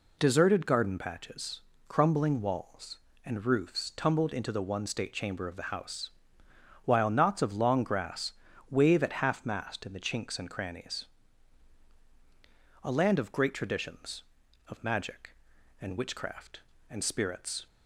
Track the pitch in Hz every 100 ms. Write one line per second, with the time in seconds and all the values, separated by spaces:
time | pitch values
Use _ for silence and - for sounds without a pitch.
0 | _ _ 147 127 185 202 - 123 104 92
1 | 90 82 - - - - _ _ _ -
2 | 156 151 151 135 101 87 - - - -
3 | _ _ - 110 110 120 85 - - -
4 | 156 156 156 131 113 107 95 101 104 -
5 | 95 - 104 92 90 95 - 92 - -
6 | - - _ - - - - - - 117
7 | 107 110 175 196 117 101 117 131 110 98
8 | 85 - - - - - - 135 147 170
9 | 143 - 135 - 117 98 - - 101 95
10 | - 117 - - 90 - 92 85 - -
11 | - _ _ _ _ - - - - -
12 | - - - - - _ _ - 143 131
13 | 196 185 110 - 135 - 107 104 - 82
14 | - - _ _ _ _ - - 113 110
15 | - - - - _ - - - 101 95
16 | 127 - - - - - _ _ _ 110
17 | - - 98 90 - - - _